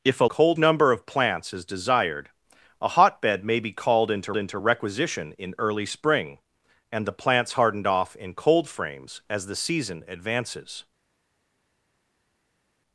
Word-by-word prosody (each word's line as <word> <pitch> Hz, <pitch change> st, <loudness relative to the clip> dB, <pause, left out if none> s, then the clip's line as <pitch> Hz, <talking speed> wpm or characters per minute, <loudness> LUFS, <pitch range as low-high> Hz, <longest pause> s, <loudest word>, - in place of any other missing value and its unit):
If 130 Hz, 0 st, +2 dB
a -, -, +6 dB
cold 165 Hz, +2 st, +4 dB
number 155 Hz, 0 st, +5 dB
of -, -, -7 dB
plants -, -, -1 dB
is 90 Hz, -2 st, -10 dB
desired, 95 Hz, -2 st, 0 dB, 0.5 s
a -, -, 0 dB
hotbed -, -, +4 dB
may 115 Hz, +2 st, +1 dB
be 115 Hz, -3 st, -7 dB
called 110 Hz, +1 st, +2 dB
into 100 Hz, -4 st, -3 dB
into 105 Hz, -2 st, -4 dB
requisition 100 Hz, -7 st, -1 dB
in 95 Hz, -1 st, -10 dB
early 105 Hz, -1 st, -1 dB
spring 135 Hz, -, -1 dB, 0.5 s
and 110 Hz, -2 st, -4 dB
the 100 Hz, -, -3 dB
plants 125 Hz, -2 st, +1 dB
hardened 110 Hz, -6 st, +1 dB
off 95 Hz, -2 st, 0 dB
in 90 Hz, -, -13 dB
cold 160 Hz, -, +3 dB
frames 70 Hz, -, -9 dB
as 105 Hz, -2 st, -5 dB
the 100 Hz, -, -9 dB
season 120 Hz, -, -3 dB
advances. 110 Hz, +6 st, -6 dB
105 Hz, 145 wpm, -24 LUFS, 95-125 Hz, 0.5 s, a